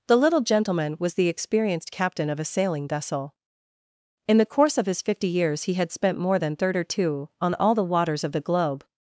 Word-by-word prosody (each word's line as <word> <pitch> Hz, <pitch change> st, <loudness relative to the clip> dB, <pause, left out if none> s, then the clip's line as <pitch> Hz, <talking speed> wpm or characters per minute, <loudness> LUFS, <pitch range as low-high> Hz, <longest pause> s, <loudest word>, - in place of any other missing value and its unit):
The 235 Hz, -, +7 dB
little 310 Hz, +5 st, +5 dB
gentleman 195 Hz, -10 st, +1 dB
was 175 Hz, -1 st, -2 dB
the 180 Hz, -1 st, +2 dB
experienced 185 Hz, 0 st, -1 dB
captain 180 Hz, -5 st, -2 dB
of 150 Hz, +1 st, -4 dB
a -, -, -3 dB
sailing 160 Hz, -4 st, -2 dB
vessel. 145 Hz, -1 st, -5 dB, 0.9 s
In 215 Hz, +1 st, +6 dB
the 220 Hz, -, +6 dB
course 290 Hz, +4 st, +3 dB
of 240 Hz, -, +2 dB
his 185 Hz, -2 st, -2 dB
fifty 210 Hz, -2 st, -2 dB
years, 170 Hz, -4 st, 0 dB
he 185 Hz, -, -1 dB
had 175 Hz, -2 st, -2 dB
spent 195 Hz, -3 st, 0 dB
more 190 Hz, +2 st, +1 dB
than 155 Hz, -3 st, -3 dB
thirty 185 Hz, 0 st, 0 dB
two 155 Hz, -5 st, -2 dB
on 175 Hz, 0 st, +1 dB
all 215 Hz, +3 st, +4 dB
the 215 Hz, -3 st, +1 dB
waters 170 Hz, -4 st, 0 dB
of 155 Hz, -, -3 dB
the 155 Hz, -, -1 dB
globe. 155 Hz, -3 st, -1 dB
175 Hz, 210 wpm, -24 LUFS, 155-200 Hz, 0.9 s, The